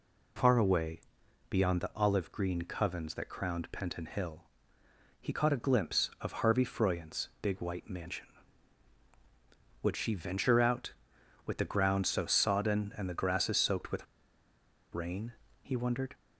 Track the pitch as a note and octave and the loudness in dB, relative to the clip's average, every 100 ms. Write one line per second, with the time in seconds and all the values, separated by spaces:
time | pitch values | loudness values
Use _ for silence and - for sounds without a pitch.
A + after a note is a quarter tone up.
0 | _ _ _ - B2 B2 G2 F2 D#2+ D#2+ | _ _ _ 4 6 6 4 4 0 -8
1 | - _ _ _ _ F#2+ F#2 F2+ - - | -16 _ _ _ _ 2 4 2 -2 2
2 | G#2 G2 F2 - F#2+ F2 - - G2+ F2 | 2 2 -2 -2 -2 -2 -4 -2 -2 0
3 | D#2+ - - - F#2 F2 E2 - F2+ - | -6 -8 -8 -6 -4 -4 -6 -6 -6 -6
4 | E2 - F2 D#2 _ _ _ _ _ _ | -6 -4 -6 -8 _ _ _ _ _ _
5 | - _ - - D3+ C3 - B2 E2+ - | -20 _ -6 0 0 2 2 2 2 -2
6 | - - - - A2+ A2+ B2 - G2+ E2+ | -2 -4 -8 0 2 4 2 2 2 2
7 | D#2+ - - _ G2+ F#2 F2 F2+ - F2+ | -6 -10 -10 _ -2 -2 -4 -4 -6 -8
8 | E2 - - - - _ _ _ _ - | -6 -10 -12 -20 -20 _ _ _ _ -20
9 | _ - - _ _ - _ - G#2+ F#2 | _ -20 -20 _ _ -20 _ -2 -2 -2
10 | - G2 F2+ F#2+ - A#2+ A#2+ A#2+ - - | -4 -4 -4 -2 4 4 4 0 -8 -16
11 | _ _ - - - - F#2+ G2+ F#2+ G2 | _ _ -20 -12 -8 -4 0 2 4 4
12 | F#2+ - E2 - - G2+ G#2 G#2 G#2 - | 2 -2 0 0 2 2 2 0 -2 -4
13 | F#2+ E2+ F#2 F2+ - G2+ - F#2+ - F#2 | -6 -2 0 0 0 -2 0 -2 -2 -8
14 | - _ _ _ _ _ _ _ _ F2+ | -8 _ _ _ _ _ _ _ _ -6
15 | E2+ F#2 A#2 - - _ - B2 B2 A#2+ | -4 -4 -6 -12 -20 _ -6 -2 0 -2
16 | C3 - _ | -4 -10 _